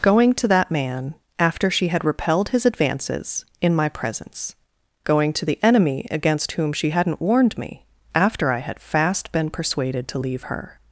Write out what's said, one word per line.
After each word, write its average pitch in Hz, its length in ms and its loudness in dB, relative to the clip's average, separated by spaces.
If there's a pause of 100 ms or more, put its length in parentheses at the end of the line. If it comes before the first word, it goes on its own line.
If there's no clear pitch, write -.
Going 233 340 4
to - 120 -2
that 185 240 2
man, 135 440 -4 (220)
after 160 320 0
she 180 200 0
had 170 140 0
repelled 160 460 0
his 247 160 0
advances, - 800 -2 (160)
in 170 140 4
my 151 120 2
presence! - 680 -8 (480)
Going 151 300 2
to 156 120 -4
the 151 160 -2
enemy 196 480 4
against 156 440 -2
whom 151 200 -2
she 151 160 -2
hadn't 175 320 0
warned 233 360 2
me, - 260 -10 (320)
after 170 360 2
I 120 80 -2
had 131 200 -8
fast 160 520 -2
been 156 180 0
persuaded 131 600 -4
to 135 100 -4
leave 131 260 -4
her! - 360 -10 (120)